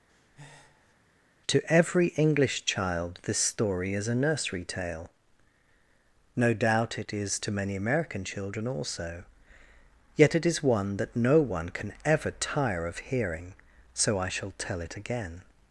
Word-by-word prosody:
To 140 - +4
every 175 +2 +5
English 145 -3 +3
child 90 -3 -1
this - - -1
story 95 0 +1
is 100 +3 -3
a 120 - 0
nursery 125 - 0
tale. 85 -3 -7 1.2
No 120 -1 +4
doubt 110 +1 +2
it 110 - -8
is 100 -1 -1
to - - -4
many 100 -1 -3
American 115 - -1
children 100 +4 -6
also, 85 -9 -6 0.9
yet 155 +2 +7
it 165 - +1
is 165 -3 +2
one 100 -6 +2
that 110 +3 -5
no 130 +7 +6
one 90 - -4
can 100 +1 -8
ever 155 0 +3
tire 110 - -1
of 85 - -8
hearing, 95 -8 -3 0.4
so - - +2
I 95 - -2
shall 95 +1 -4
tell 85 -1 -6
it 85 +6 -10
again. 100 -5 -7
105 Hz, 140 wpm, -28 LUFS, 95-130 Hz, 1.2 s, yet